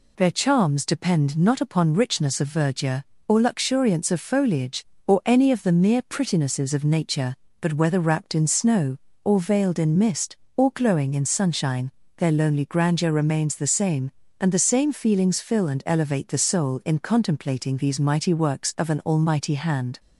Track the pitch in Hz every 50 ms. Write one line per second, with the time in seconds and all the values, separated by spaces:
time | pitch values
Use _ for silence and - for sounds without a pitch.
0 | _ _ _ - 190 175 - - - 262 285 262 196 147 143 143 - - 170 -
1 | - 175 180 160 143 139 143 160 170 214 262 - 277 - - 180 170 156 151 185
2 | 247 - - - 156 139 - - 147 139 151 165 147 139 131 - 143 135 131 135
3 | - _ - - _ - 214 220 233 240 - - - - 262 262 262 233 180 156
4 | - - 185 156 - - 254 277 285 247 175 135 127 127 - - - - - -
5 | _ - 196 - _ - 240 254 269 269 262 208 - 185 170 175 185 202 233 254
6 | - _ - - 269 - - 170 143 135 - - 139 135 147 139 143 151 160 160
7 | 143 - - 143 131 127 131 _ - - _ _ - 165 156 143 160 160 180 185
8 | 160 165 160 160 - _ - 160 156 151 - - - 233 233 196 147 131 131 -
9 | - - - _ _ 202 208 196 175 - 208 202 196 185 165 170 160 156 156 175
10 | 220 233 151 - - - - _ - _ _ - 254 269 _ - 254 226 185 151
11 | 139 135 143 143 139 - - - 202 175 151 - - 135 127 127 127 135 _ -
12 | - - _ - 175 165 151 151 156 156 147 143 143 _ - 170 170 175 175 160
13 | 175 165 156 151 151 151 156 156 156 151 - - 147 139 - - 208 190 156 135
14 | 131 135 _ - - - _ _ - 185 175 175 - - 240 254 285 302 254 -
15 | - 226 208 190 185 185 175 - - - 233 214 190 151 135 139 - 170 165 160
16 | 156 143 143 139 - - - 139 - - - 180 147 131 131 127 _ 170 160 151
17 | - - 220 240 214 - 151 - - 143 131 123 - 139 135 131 143 139 135 139
18 | 143 143 147 156 - 190 170 156 160 147 135 - - - - - 170 160 156 143
19 | - - 160 156 156 160 156 147 - - 147 139 151 165 151 131 127 123 127 -
20 | _ _ _